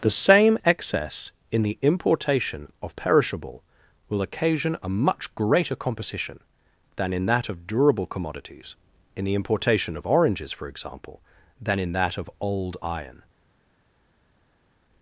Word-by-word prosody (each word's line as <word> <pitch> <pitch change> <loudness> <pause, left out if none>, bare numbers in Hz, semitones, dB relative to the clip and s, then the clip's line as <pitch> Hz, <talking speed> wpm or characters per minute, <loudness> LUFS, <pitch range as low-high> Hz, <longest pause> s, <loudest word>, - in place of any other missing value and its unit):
The 110 - +3
same 205 - +8
excess 170 - +2 0.2
in 115 - +1
the 105 0 -2
importation 140 - +1
of - - -11
perishable, - - 0 0.4
will 105 -1 -2
occasion 160 - -1
a 90 - -9
much 100 +8 -1
greater 135 +7 +2
composition 115 -3 -5 0.6
than 95 -2 -3
in 90 +1 -2
that 120 0 +1
of 85 -3 -10
durable 115 -3 +3
commodities; 80 -6 -10 0.4
in 95 - -5
the 100 +1 -1
importation 100 - 0
of - - -13
oranges, - - +2
for - - -10
example, - - -13 0.4
than 100 -1 -1
in 90 -2 -4
that 90 0 -1
of - - -8
old 95 -3 -4
iron. 80 -7 -8
100 Hz, 130 wpm, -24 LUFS, 90-135 Hz, 0.6 s, same